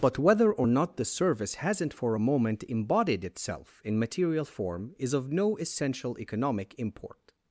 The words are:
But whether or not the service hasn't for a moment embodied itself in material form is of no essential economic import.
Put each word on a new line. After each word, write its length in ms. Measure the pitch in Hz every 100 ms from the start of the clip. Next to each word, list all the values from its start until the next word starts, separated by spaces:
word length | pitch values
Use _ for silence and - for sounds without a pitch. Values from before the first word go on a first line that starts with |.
But 160 | 131 -
whether 340 | 160 214 226
or 160 | 208
not 300 | 120 127 175
the 80 | -
service 520 | 117 - 180 113 101
hasn't 380 | - 165 214 160
for 220 | - 120
a 60 | 110
moment 440 | 113 143 113 110
embodied 600 | - 113 107 202 196 101
itself 560 | 90 - - 80 - -
in 140 | 110 107
material 480 | 113 - 175 156
form 500 | 147 - 92 85 113 -
is 160 | 127
of 180 | 139 131
no 240 | 165 208 214
essential 640 | 165 - 139 131 127 120
economic 560 | 117 110 139 107 98 -
import. 560 | 110 - - - _ _ _